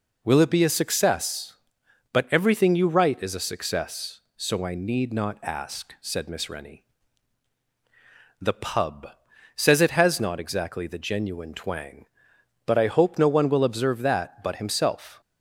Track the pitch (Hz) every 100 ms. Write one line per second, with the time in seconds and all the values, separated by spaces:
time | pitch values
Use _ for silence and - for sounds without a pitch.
0 | _ _ 110 139 160 175 165 - 160 -
1 | 190 90 - - - _ _ _ _ _
2 | _ 123 123 156 208 214 185 175 180 175
3 | 175 127 95 92 - - - 90 76 -
4 | - - _ _ - 101 90 90 98 123
5 | 127 113 104 101 - 76 71 - - -
6 | - 92 76 80 - 78 71 73 _ _
7 | _ _ _ _ _ _ _ _ _ _
8 | _ - _ _ 98 - - 117 80 73
9 | - _ _ _ - - - 147 165 170
10 | 175 160 104 87 82 95 85 - 85 87
11 | - 104 104 85 80 78 95 82 71 69
12 | - _ _ _ _ _ - 113 110 160
13 | 175 - 151 151 143 139 135 113 131 117
14 | 131 104 85 - 92 - 104 - 139 -
15 | - - _ _